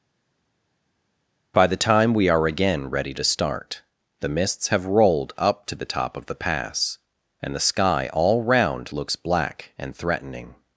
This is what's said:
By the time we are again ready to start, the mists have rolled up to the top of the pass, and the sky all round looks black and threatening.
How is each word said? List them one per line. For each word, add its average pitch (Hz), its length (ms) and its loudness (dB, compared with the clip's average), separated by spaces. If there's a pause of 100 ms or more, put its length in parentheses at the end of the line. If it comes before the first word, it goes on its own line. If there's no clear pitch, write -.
(1500)
By 95 120 6
the 90 100 0
time 110 360 4
we 104 140 4
are 82 200 4
again 80 420 0
ready 67 240 -4
to 69 100 -6
start, - 580 -4 (380)
the - 80 -4
mists 82 400 -2
have 92 200 0
rolled 95 500 4
up - 300 0
to - 80 -8
the 71 100 -10
top 65 320 -4
of 65 80 -12
the - 100 -6
pass, - 640 -4 (440)
and 69 140 -6
the 71 60 -6
sky 82 500 0
all 101 320 2
round 90 500 0
looks 73 260 -6
black - 600 -4
and 67 180 -10
threatening. 65 600 -6 (220)